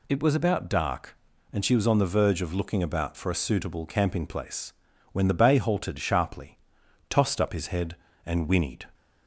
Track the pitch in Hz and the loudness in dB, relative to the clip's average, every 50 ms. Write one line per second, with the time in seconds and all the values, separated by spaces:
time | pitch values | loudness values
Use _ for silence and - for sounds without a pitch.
0 | _ - 143 131 156 156 143 151 151 175 180 - 101 90 - 90 80 71 64 - | _ -2 -2 0 2 0 2 2 2 2 0 0 -2 0 0 2 2 0 -2 -6
1 | - - - _ _ _ _ _ _ _ - 104 - - 127 117 101 117 113 107 | -10 -20 -20 _ _ _ _ _ _ _ -6 -4 0 2 2 4 4 4 4 4
2 | 98 87 95 107 104 104 98 85 92 80 85 95 101 - - 98 90 78 87 80 | 2 2 2 4 4 4 2 2 -2 -4 -2 -4 -4 -2 -2 -2 0 0 -2 -2
3 | 76 - - - - 92 85 - - - 107 98 90 90 - 82 80 - - 104 | -4 -4 -6 -6 -6 -4 -4 -4 -2 0 0 0 -2 -4 -6 -8 -10 -4 0 0
4 | 101 95 - 90 78 - - 73 65 - - - - - _ _ _ _ _ _ | 0 2 0 -2 -6 -4 -6 -8 -8 -8 -12 -12 -14 -14 _ _ _ _ _ _
5 | _ _ - 98 98 95 92 85 110 127 143 131 87 117 104 98 - - 73 69 | _ _ -2 0 2 2 4 4 6 6 6 4 2 0 -4 -2 -4 -8 -8 -8
6 | - - 104 90 85 - - - 69 - - _ _ _ _ _ _ _ _ _ | -4 0 0 0 0 -2 -6 -14 -16 -16 -20 _ _ _ _ _ _ _ _ _
7 | _ _ - 143 135 - - - 82 - - 87 - - - 87 87 82 - _ | _ _ 0 0 0 0 0 -2 -2 -2 -2 -8 -6 -4 -4 -4 -4 -4 -8 _
8 | _ _ _ _ _ - 87 85 80 76 92 90 78 67 62 - - - _ _ | _ _ _ _ _ -4 -2 -2 0 2 2 2 2 0 -6 -14 -18 -20 _ _
9 | _ _ _ _ _ | _ _ _ _ _